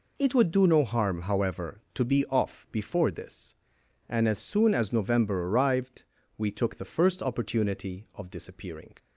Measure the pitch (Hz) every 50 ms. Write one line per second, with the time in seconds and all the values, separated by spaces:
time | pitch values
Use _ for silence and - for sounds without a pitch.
0 | _ _ _ _ 277 262 - 254 214 165 160 196 190 180 165 151 139 101 110 120
1 | 107 98 92 87 85 95 101 98 98 95 90 - 87 76 - - _ _ _ -
2 | 120 120 139 139 139 - 135 127 95 - - - - _ - 110 104 - - 175
3 | 165 104 85 - 95 - - - - - - _ _ _ _ _ _ _ _ _
4 | _ - 120 117 113 110 107 - - - - 208 226 220 196 127 113 101 - 113
5 | 98 104 120 120 113 101 101 92 87 90 104 120 139 139 131 127 127 - _ -
6 | _ _ _ _ _ _ _ - 110 107 - - 123 113 - - 98 - - -
7 | 170 190 185 - - 135 - - 110 - - 113 107 101 98 - - 98 90 95
8 | 107 _ _ - 95 92 - 87 - - - - - 90 80 78 - - - -
9 | _ _ _